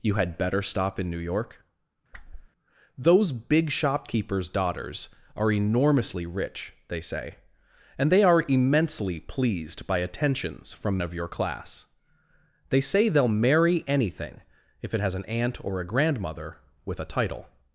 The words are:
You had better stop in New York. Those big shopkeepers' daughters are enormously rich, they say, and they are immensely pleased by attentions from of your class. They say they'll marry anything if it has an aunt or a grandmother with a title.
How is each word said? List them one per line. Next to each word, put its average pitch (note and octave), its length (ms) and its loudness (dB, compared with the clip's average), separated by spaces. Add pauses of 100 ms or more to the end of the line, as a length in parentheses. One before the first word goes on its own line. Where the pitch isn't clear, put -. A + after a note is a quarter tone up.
You G#2 140 0
had F2+ 220 -2
better F#2 240 0
stop - 380 -2
in F2+ 100 -2
New E2+ 100 -6
York. F2 440 -6 (1300)
Those E3+ 360 4
big D3+ 380 0
shopkeepers' A2 760 -2
daughters D#2+ 600 -4 (280)
are A2 160 2
enormously G#2+ 760 2
rich, - 460 -6 (160)
they E2+ 120 -4
say, D2 360 -8 (600)
and C#3+ 140 2
they G3 120 6
are E3+ 260 6
immensely C3 720 2
pleased F#2+ 680 -2
by F#2 120 0
attentions F2+ 760 -2
from G2 280 -2
of E2+ 120 -4
your E2+ 160 -6
class. - 580 -6 (840)
They C3+ 120 4
say G#3 280 2
they'll C#3+ 180 4
marry D3+ 600 2
anything G#2+ 540 -2 (400)
if - 120 -6
it G#2+ 60 0
has G2 160 0
an F#2 100 -6
aunt A#2 380 -4
or F#2+ 160 -2
a F2 80 -4
grandmother F#2 720 -2 (240)
with F#2 160 -6
a D#2+ 60 -4
title. F#2+ 420 -4 (260)